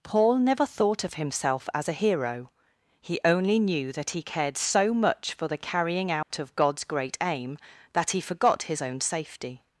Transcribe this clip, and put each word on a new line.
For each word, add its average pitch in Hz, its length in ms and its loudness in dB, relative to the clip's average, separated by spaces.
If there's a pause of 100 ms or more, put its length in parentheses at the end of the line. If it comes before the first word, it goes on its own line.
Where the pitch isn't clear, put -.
Paul 220 340 4
never 262 280 4
thought 214 380 0
of 180 100 -6
himself 139 640 -2
as 147 120 -2
a 160 120 -4
hero; 127 500 0 (500)
he - 240 -6
only 185 360 4
knew 156 340 0
that 143 180 -6
he 165 120 -6
cared 143 340 -2
so 214 380 2
much 220 400 0
for 160 120 -4
the 151 120 -4
carrying 175 520 -2
out 156 280 -4
of 139 160 -8
God's 143 280 2
great 135 380 -4
aim 143 380 -4 (340)
that 170 180 0
he 190 100 -2
forgot - 420 2
his 156 180 -4
own 131 180 -6
safety. 131 600 -6 (200)